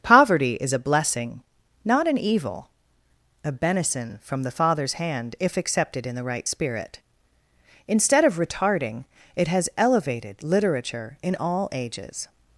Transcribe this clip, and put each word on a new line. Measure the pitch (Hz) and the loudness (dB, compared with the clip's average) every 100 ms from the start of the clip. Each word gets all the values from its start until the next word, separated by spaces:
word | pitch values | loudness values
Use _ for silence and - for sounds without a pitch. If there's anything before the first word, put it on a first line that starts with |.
Poverty | - 240 277 165 131 | 8 8 8 4 2
is | 117 131 | -2 -2
a | 131 | -2
blessing, | 131 147 151 120 120 - _ _ _ _ | 2 0 0 -4 -8 -12 _ _ _ _
not | 208 262 339 | 0 2 2
an | 269 | 0
evil, | 208 220 117 90 - _ _ _ _ _ _ _ | 0 0 -2 -8 -14 _ _ _ _ _ _ _
a | 151 | -8
benison | 131 165 190 160 131 117 107 | -2 0 0 -2 -4 -8 -12
from | - 135 | -6 -4
the | 123 | -4
Father's | - 165 156 135 | 0 0 2 -2
hand | - 165 135 117 - | -4 -4 -4 -6 -4
if | 180 - | -2 -2
accepted | - - 156 131 123 | -2 -2 -2 -4 -6
in | |
the | 123 | -6
right | 127 120 - | -6 -4 -6
spirit. | - 147 113 - - _ _ _ _ _ _ _ _ - | -4 -4 -4 -10 -16 _ _ _ _ _ _ _ _ 0
Instead | 214 - 277 | 0 4 6
of | 311 | 4
retarding, | 170 165 - 196 190 120 117 131 _ - | 2 -4 0 0 0 -2 -6 -14 _ -10
it | - 170 | -2 2
has | 185 175 - | 2 0 0
elevated | 233 247 143 117 107 98 | 4 4 0 -6 -8 -12
literature | 151 196 202 135 - 117 113 143 | 0 2 2 0 -4 -10 -10 -8
in | 180 185 | -6 -2
all | 170 180 196 | -2 -2 -4
ages. | 131 120 - - - - _ _ | -6 -6 -10 -12 -12 -14 _ _